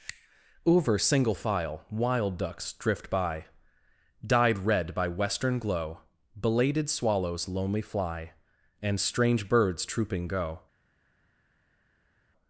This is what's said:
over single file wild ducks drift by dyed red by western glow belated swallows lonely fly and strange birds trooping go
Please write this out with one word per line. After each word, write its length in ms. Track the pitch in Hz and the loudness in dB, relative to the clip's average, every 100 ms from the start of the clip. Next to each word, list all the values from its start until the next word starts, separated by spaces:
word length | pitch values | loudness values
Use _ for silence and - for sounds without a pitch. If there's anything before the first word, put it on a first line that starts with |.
| - - _ _ _ _ | -16 -18 _ _ _ _
over 340 | - 175 139 104 | 2 4 4 2
single 360 | - 143 117 | 2 2 2
file 500 | 98 113 95 82 78 - | 0 -2 -2 -2 -8 -8
wild 480 | 107 120 127 101 90 | -2 0 2 0 -2
ducks 360 | 87 - - | -6 -6 -12
drift 360 | - 113 98 - | -4 -2 -2 -2
by 360 | 95 87 80 - _ _ _ _ _ _ _ | -2 -2 -4 -10 _ _ _ _ _ _ _
dyed 340 | 110 123 120 104 | 0 2 4 2
red 340 | 98 101 82 | 2 2 0
by 140 | 87 90 | -2 -2
western 500 | 87 101 - 131 127 | 0 -2 0 -2 0
glow 420 | 107 87 80 82 _ _ _ 101 | 0 -2 -2 -8 _ _ _ -2
belated 500 | 113 113 131 147 147 | 0 2 2 0 -2
swallows 580 | - 117 101 90 85 - | 0 2 2 0 -4 -4
lonely 340 | 95 98 107 | -2 0 -2
fly 520 | 107 104 90 82 82 - _ _ _ _ | -2 -4 -2 -4 -10 -16 _ _ _ _
and 180 | 104 98 | -2 0
strange 500 | - - 120 117 98 | -2 2 2 2 4
birds 360 | 120 101 85 | 4 4 0
trooping 420 | - - 107 90 87 | -4 -4 -2 -2 -2
go 340 | 95 82 80 _ _ _ _ _ _ _ _ _ _ _ _ _ _ _ _ _ _ | -2 -4 -6 _ _ _ _ _ _ _ _ _ _ _ _ _ _ _ _ _ _